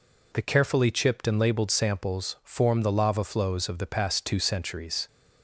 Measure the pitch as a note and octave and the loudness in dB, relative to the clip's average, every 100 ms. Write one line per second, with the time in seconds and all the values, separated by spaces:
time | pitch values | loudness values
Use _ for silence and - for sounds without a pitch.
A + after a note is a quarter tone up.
0 | _ _ _ - - C#3+ C#3 C#3 A#2+ - | _ _ _ -6 2 2 4 2 2 2
1 | C3 - - G#2+ A2+ A2+ G#2+ - G#2+ G2 | 0 0 -2 2 2 2 0 0 0 -2
2 | G2 F#2+ F#2+ - - - A#2+ A#2 G#2+ G2+ | -4 -4 -6 -12 -14 0 2 4 2 2
3 | G#2+ G#2 G2 G#2+ F#2+ F#2 - F2 F#2 - | 2 0 -2 -2 0 -2 -4 -6 -4 -2
4 | G2 - - G2 - G2 - E2+ D#2+ - | -2 -4 -2 -2 -2 -2 -6 -10 -8 -8
5 | - _ _ _ | -8 _ _ _